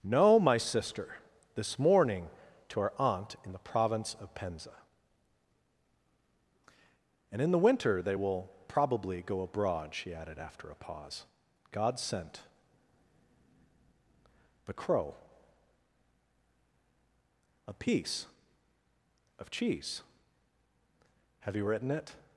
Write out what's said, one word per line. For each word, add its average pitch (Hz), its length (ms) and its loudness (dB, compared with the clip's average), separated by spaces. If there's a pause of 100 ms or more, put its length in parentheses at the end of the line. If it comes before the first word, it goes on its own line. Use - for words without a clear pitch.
"No, 180 360 8
my 135 180 6
sister - 580 -2 (380)
this - 240 -4
morning 131 520 6 (400)
to - 100 -2
our 98 180 0
aunt 107 380 0 (100)
in 95 60 -10
the 92 80 -10
province 110 600 0
of 101 140 -14
Penza. 85 400 -10 (2500)
And 104 100 -4
in 160 100 2
the 180 80 4
winter 170 420 4
they 98 140 0
will 95 360 -2 (180)
probably 101 540 0
go 95 200 -4
abroad," 90 520 -2
she 87 200 -10
added 80 240 -12
after - 320 -14
a 73 60 -16
pause. - 500 -14 (440)
"'God 113 300 -2
sent... 87 440 -8 (2250)
the 98 80 -10
crow... 90 420 -2 (2500)
a - 80 -12
piece... - 520 -4 (1120)
of - 100 -16
cheese...' - 540 -4 (1400)
Have 101 160 -6
you 104 80 -2
written 110 260 0
it?" 156 280 -6 (200)